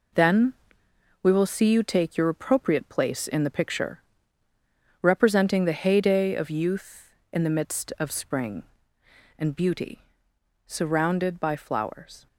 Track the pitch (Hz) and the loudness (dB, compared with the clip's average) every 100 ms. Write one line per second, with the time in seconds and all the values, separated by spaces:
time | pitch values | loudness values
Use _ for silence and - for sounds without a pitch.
0 | _ - 165 208 254 - _ _ _ _ | _ 2 4 4 2 -2 _ _ _ _
1 | _ _ 185 196 196 - 220 226 214 185 | _ _ 2 2 0 2 2 2 2 0
2 | 165 - 165 160 - 262 - 147 - - | 0 0 -2 -2 0 0 2 -2 -2 -2
3 | 131 127 - 156 147 - 165 - - - | -2 -4 -4 -2 -2 -2 -6 -4 -8 -8
4 | _ _ _ _ _ _ _ _ _ _ | _ _ _ _ _ _ _ _ _ _
5 | 175 185 226 196 190 196 175 151 190 196 | 0 4 4 4 2 2 0 0 2 2
6 | 196 190 190 - 156 156 170 196 - - | 4 2 0 -4 -4 -2 -2 -4 -10 -20
7 | - _ _ 170 160 156 151 - - - | -20 _ _ -2 0 0 -4 -8 -10 -8
8 | 156 - - 139 117 98 - _ _ _ | -6 -6 -6 -6 -6 -10 -14 _ _ _
9 | _ _ _ _ 156 143 180 165 - - | _ _ _ _ -6 -2 -2 -2 -8 -12
10 | _ _ _ _ _ _ _ - 160 156 | _ _ _ _ _ _ _ -6 -2 0
11 | 160 180 185 175 156 151 - 120 107 - | 2 0 -4 -4 -4 -6 -6 -4 -4 -10
12 | - - _ | -20 -20 _